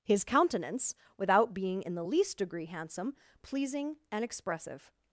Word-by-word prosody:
His 205 Hz, -3 st, +4 dB
countenance, 265 Hz, -, +3 dB, 0.2 s
without 195 Hz, +3 st, +6 dB
being 190 Hz, 0 st, -2 dB
in 175 Hz, +1 st, -5 dB
the 170 Hz, -, -4 dB
least 370 Hz, -, +2 dB
degree 170 Hz, -4 st, -4 dB
handsome, 170 Hz, -, -6 dB, 0.3 s
pleasing 285 Hz, +2 st, -3 dB
and 210 Hz, +2 st, -1 dB
expressive. 165 Hz, -8 st, -6 dB
205 Hz, 140 wpm, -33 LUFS, 180-275 Hz, 0.3 s, without